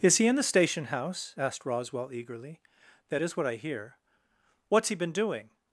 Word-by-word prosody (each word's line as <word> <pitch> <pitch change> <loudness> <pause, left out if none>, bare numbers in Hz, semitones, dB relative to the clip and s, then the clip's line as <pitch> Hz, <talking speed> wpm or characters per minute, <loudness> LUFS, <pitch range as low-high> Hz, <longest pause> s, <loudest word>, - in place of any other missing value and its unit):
"Is 185 -3 +9
he 225 - +6
in 240 +2 +6
the 285 - +3
station 170 - +4
house?" 175 +9 -5
asked 135 -2 -3
Roswell, 125 +1 -4
eagerly. 120 +6 -11 0.5
"That 145 -1 -1
is 170 0 -2
what - - 0
I 115 - -2
hear." 145 -7 -8 0.7
"What's 220 +1 +5
he - - 0
been 175 -3 -3
doing?" 170 - -2
155 Hz, 190 wpm, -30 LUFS, 125-185 Hz, 0.7 s, Is